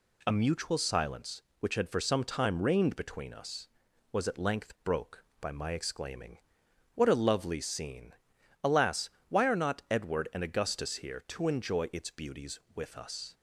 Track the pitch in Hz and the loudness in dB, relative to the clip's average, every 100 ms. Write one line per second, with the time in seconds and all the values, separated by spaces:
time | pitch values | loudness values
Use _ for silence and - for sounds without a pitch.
0 | _ _ - 104 117 165 - 160 - 92 | _ _ 0 4 4 2 0 0 2 2
1 | 73 62 - - _ _ 104 - 90 92 | 0 -4 -10 -14 _ _ -2 0 0 0
2 | - 135 123 - 123 85 107 190 170 - | 2 0 0 0 2 2 4 4 4 0
3 | - - 65 57 - - - _ _ _ | -8 -8 -10 -10 -12 -12 -14 _ _ _
4 | _ 104 92 - 92 104 - - - 82 | _ 0 0 0 0 0 -4 -6 0 0
5 | - - _ _ 78 71 76 85 - - | 0 -18 _ _ -8 -4 -4 -2 -4 -6
6 | 71 64 60 - _ _ _ _ _ - | -8 -8 -14 -18 _ _ _ _ _ 2
7 | 240 139 113 107 90 82 - - 76 64 | 6 6 6 4 0 -4 -4 -6 -6 -10
8 | 60 - _ _ _ _ 143 151 117 80 | -16 -20 _ _ _ _ 2 4 4 0
9 | - _ _ 180 262 208 151 139 _ 113 | -6 _ _ 2 4 2 0 -2 _ 0
10 | 92 80 80 92 87 104 101 - 69 - | 2 -2 0 -2 0 0 0 -2 -4 -6
11 | 69 65 - - 165 139 - 90 82 85 | -8 -10 -10 -2 0 0 0 0 0 -4
12 | - - 73 67 71 - _ - 78 - | -10 -10 -10 -8 -10 -12 _ -8 -8 -10
13 | - - - - | -10 -10 -10 -14